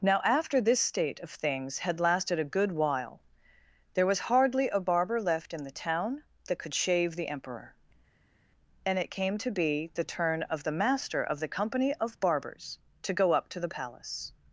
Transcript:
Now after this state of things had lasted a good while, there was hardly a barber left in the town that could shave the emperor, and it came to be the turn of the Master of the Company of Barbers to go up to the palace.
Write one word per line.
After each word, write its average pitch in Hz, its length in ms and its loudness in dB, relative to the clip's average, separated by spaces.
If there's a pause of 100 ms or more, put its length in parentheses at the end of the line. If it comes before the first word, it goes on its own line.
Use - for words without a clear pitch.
Now 196 200 6
after 269 360 4
this 233 220 4
state - 380 -2
of 170 100 -12
things 135 480 -4
had 170 220 -2
lasted 175 400 2
a 151 120 -4
good 196 200 2
while, 139 500 0 (720)
there 185 140 4
was 190 260 0
hardly 262 360 4
a 202 100 0
barber 185 420 2
left 165 320 0
in 151 100 -6
the 139 140 -10
town 196 460 -2 (240)
that 175 100 0
could 151 160 -10
shave 175 420 2
the 170 120 -4
emperor, 131 480 -8 (1080)
and 190 140 0
it - 140 -4
came 190 260 -2
to 233 140 -4
be 160 420 0
the 165 160 -2
turn 160 320 0
of 151 220 -4
the 156 80 0
Master 180 520 0
of 147 160 -4
the 156 140 -6
Company 262 480 0
of 226 180 -4
Barbers - 600 -2 (240)
to 190 100 -4
go 180 200 4
up 143 160 2
to - 100 -10
the 165 100 -2
palace. - 640 -10 (200)